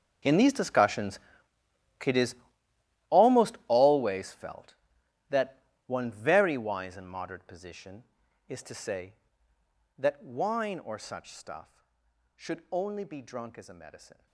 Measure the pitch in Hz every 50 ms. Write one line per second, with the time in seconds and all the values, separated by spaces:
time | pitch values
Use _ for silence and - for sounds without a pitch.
0 | _ _ _ _ _ 139 151 185 247 285 269 - 196 - - 123 104 104 - -
1 | 104 98 - - _ _ _ _ _ _ _ _ _ _ _ _ _ _ _ _
2 | - 139 127 127 123 120 - - _ _ _ _ _ _ _ _ _ _ _ _
3 | _ _ 156 175 214 247 254 247 214 - - - _ - 117 120 135 147 147 143
4 | 120 104 95 95 95 - - _ - - - - - - _ _ _ _ _ _
5 | _ _ _ _ _ _ 139 135 127 - - _ _ _ _ _ _ - 127 127
6 | 123 120 107 104 107 147 170 202 202 175 147 127 110 104 101 92 92 92 90 98
7 | 92 90 92 92 92 90 92 87 _ - 95 82 90 87 82 - - 98 95 107
8 | 127 _ _ _ _ _ _ _ _ _ 135 123 - - 120 - - - 101 92
9 | 90 95 _ _ _ _ _ _ _ _ _ _ _ _ _ _ _ _ _ -
10 | 135 143 143 - 226 147 120 131 175 208 226 233 220 208 190 160 - 110 110 104
11 | - - 110 87 _ - - - - - 78 78 - _ _ _ _ _ _ _
12 | _ _ _ _ _ _ _ _ - - 165 165 _ _ 185 175 190 208 208 208
13 | 202 160 151 143 123 - - 123 117 117 113 113 95 - 92 87 78 76 - 80
14 | - - - _ _ _